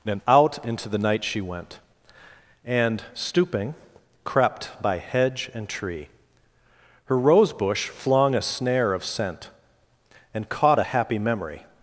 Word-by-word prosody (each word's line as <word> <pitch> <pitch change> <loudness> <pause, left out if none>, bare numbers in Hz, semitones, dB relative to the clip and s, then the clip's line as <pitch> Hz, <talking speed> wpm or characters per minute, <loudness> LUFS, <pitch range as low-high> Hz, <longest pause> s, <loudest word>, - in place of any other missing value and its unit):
And 100 -2 -4
out 145 +3 +6
into 115 -1 -6
the 105 - -2
night 105 +1 0
she 105 0 -2
went, 90 -2 -11 0.9
And, 115 -3 0
stooping, 165 - -1 0.5
crept - - 0
by - - 0
hedge 130 0 -1
and 110 -3 -10
tree; 85 -7 -7 1.0
Her 130 - +1
rose 150 +10 +6
bush 100 0 -2
flung 135 0 +2
a - - +1
snare 125 -4 0
of 95 -1 -5
scent, - - -5 0.8
And 110 -1 -7
caught 150 -1 +4
a - - +3
happy 120 -3 -1
memory. 115 -1 -4
115 Hz, 135 wpm, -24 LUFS, 105-130 Hz, 1.0 s, out